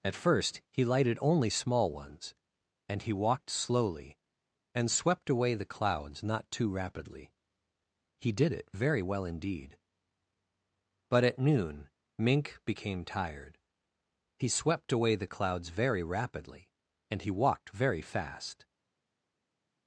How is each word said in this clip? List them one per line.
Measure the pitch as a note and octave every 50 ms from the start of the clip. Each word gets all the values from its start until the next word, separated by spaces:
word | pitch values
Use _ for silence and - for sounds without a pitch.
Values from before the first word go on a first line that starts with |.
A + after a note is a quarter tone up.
| -
At | G3 F#3+
first | - - F3 D#3 G#2 - - - - _ _
he | _ - B2+
lighted | A#2 B2+ C3+ C#3 A#2+ A2+ -
only | - C#3+ F3 E3 A#2+ G#2+
small | - - - B2 B2 A#2+ G#2+ E2
ones, | D2 D2 D2 C#2+ D2 - - - - _ _ _ _ _ _ _ _ _ _ -
and | G2+ G2+ -
he | A2+ G#2+
walked | F#2+ G#2 A2 B2+ - _ -
slowly, | - - - - A#2+ B2 A#2 G2+ E2 D2 C#2 C#2+ - _ _ _ _ _ _ _ _ _ _ _ _
and | A#2+ A#2+ A#2
swept | - - - E3+ F3+ - _ -
away | C#3 A#2+ B2 B2 A#2+
the | G2+ F#2+ _
clouds | - - G#2+ G2+ F2 D2+ C#2+ D2 D2+ - -
not | G#2 A2 A2 - _
too | - - B2 G#2
rapidly. | F#2 F#2+ F#2 F2+ _ E2+ D#2+ - C#2+ D2 D2+ - _ _ _ _ _ _ _ _ _ _ _ _ _ _ _ _ _
He | _ - A2+
did | G#2 G2 C3 E3+
it | - - - _ -
very | F#2+ A#2 D3+ D#3+ A2+ F2+
well | F2+ G2+ G2 F#2+
indeed. | F2 E2+ E2 E2+ G2 F#2+ D2+ C2+ C2+ - _ _ _ _ _ _ _ _ _ _ _ _ _ _ _ _ _ _ _ _ _ _ _ _ _ _ _
But | B2 B2 B2
at | B2 - -
noon | B2+ C#3+ D#3 A#2+ F2+ D#2 D2 D2 C#2+ _ _ _ _ _ _
Mink | - A2 A#2+ C3+ D3 C#3+ - - - _
became | - G#2 - - G#2 F#2+ F2+ E2+
tired. | - - G2+ F#2 E2 D2 C#2+ C#2 - - _ _ _ _ _ _ _ _ _ _ _ _ _ _ _ _
He | _ B2+
swept | A#2+ - - - D3+ E3 D#3 _ -
away | C3 A#2 A#2 A2+ A2
the | F#2+ G2 -
clouds | - - G#2 F#2 F2+ F2 E2+ E2
very | E2+ G2+ A#2+ C3+ A#2 F#2 E2+
rapidly, | D#2+ F2+ G#2 B2 - - D2+ - - - - - _ _ _ _ _ _ _ _ _
and | A2 F#2
he | - G#2+
walked | F#2+ F#2+ B2 C#3 F2+ - _ -
very | - G2 B2+ C#3 G2 D#2+
fast. | D#2 - - G#2+ E2 C#2+ C#2 - - - - _ - _ _ _ _ _ _ _ _ _ _ _ _ _ _ _ _ _ _ _ _ _ _ _ _